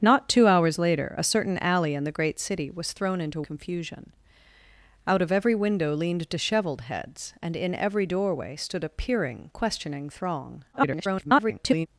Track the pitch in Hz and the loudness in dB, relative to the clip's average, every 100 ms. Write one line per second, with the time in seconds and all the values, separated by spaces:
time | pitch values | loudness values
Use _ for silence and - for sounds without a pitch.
0 | 208 269 - 247 226 180 165 160 170 156 | 8 6 6 6 8 8 4 2 2 2
1 | - - - 220 196 185 175 180 156 143 | -2 -2 0 0 0 0 2 2 2 0
2 | 147 151 156 - - 190 139 175 170 - | -2 0 -2 -2 -6 -4 -6 -6 -8 -4
3 | 190 185 151 156 147 151 - 175 160 - | -2 -2 -4 -6 -8 -10 -6 -6 -6 -12
4 | - _ _ _ _ _ - - - _ | -18 _ _ _ _ _ -20 -20 -20 _
5 | - 190 170 196 233 220 208 202 151 151 | 0 2 2 2 2 2 2 2 0 0
6 | 170 175 156 165 - 220 185 131 117 98 | 0 -2 -2 -4 0 0 0 -6 -6 -6
7 | - - - - 170 165 180 180 202 208 | -8 -14 -16 -8 -6 -4 -2 -2 -2 0
8 | 185 180 196 147 92 147 - 180 156 - | -2 0 -2 -2 -6 -10 -8 -6 -6 -6
9 | - 240 143 113 - - 220 - 156 143 | -2 0 -2 -6 -14 -4 -4 -4 -6 -8
10 | 143 - 185 151 123 123 - - 277 156 | -10 -6 -6 -4 -8 -16 -16 -2 0 0
11 | 196 190 - 269 220 - - 196 165 | -4 -4 2 2 2 -4 0 0 2